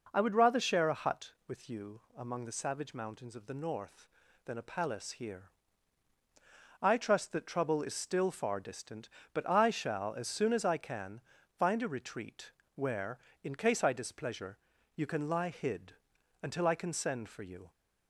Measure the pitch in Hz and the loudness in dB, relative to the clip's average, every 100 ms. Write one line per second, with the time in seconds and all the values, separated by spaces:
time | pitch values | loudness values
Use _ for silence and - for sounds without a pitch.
0 | - 196 220 208 233 247 - 180 160 147 | 2 2 4 8 8 8 4 4 4 4
1 | 135 - - _ - 127 - 110 101 107 | 0 -2 -8 _ -12 -12 -8 -8 -8 -12
2 | _ - 120 123 117 - 147 139 143 131 | _ -10 -6 -6 -6 -4 -4 -4 -6 -6
3 | 110 110 123 117 104 135 165 123 98 - | -8 -8 -12 -12 -10 -6 -4 -4 -6 -14
4 | - _ _ _ - 117 - - 160 104 | -20 _ _ _ -8 -8 -6 -2 -2 -2
5 | - - 117 92 95 _ _ _ _ _ | -8 -8 -8 -8 -14 _ _ _ _ _
6 | _ _ _ _ _ - - - 190 233 | _ _ _ _ _ -20 -20 0 2 4
7 | - 202 - 165 - 180 156 156 - - | 4 2 4 -6 -2 0 2 2 0 -6
8 | - 180 185 - 110 101 98 95 - 110 | -2 2 0 0 -2 -2 -4 -12 -12 -12
9 | 113 - - 160 - 190 226 - 135 101 | -14 -20 -6 -4 4 6 6 2 -2 0
10 | 101 113 117 - 214 233 190 160 - 117 | -2 -4 -6 0 2 2 2 0 -4 -8
11 | 95 110 _ - _ _ 180 226 233 131 | -8 -12 _ -20 _ _ 2 4 -2 -4
12 | - - 110 - - _ _ - 135 110 | -6 -8 -8 -12 -20 _ _ -4 -2 0
13 | 98 123 - _ 139 139 226 233 147 127 | -4 -8 -16 _ -10 0 2 4 2 2
14 | 117 - 131 110 95 104 _ _ _ - | -6 -6 -6 -4 -10 -12 _ _ _ -6
15 | 147 160 147 170 175 - 139 92 92 - | -2 -2 0 -2 -2 -2 -4 -4 -8 -20
16 | _ _ _ _ 147 - 170 170 175 160 | _ _ _ _ -6 2 2 2 -2 -2
17 | 160 127 107 - 95 90 90 _ _ _ | -2 -4 -6 -10 -12 -12 -16 _ _ _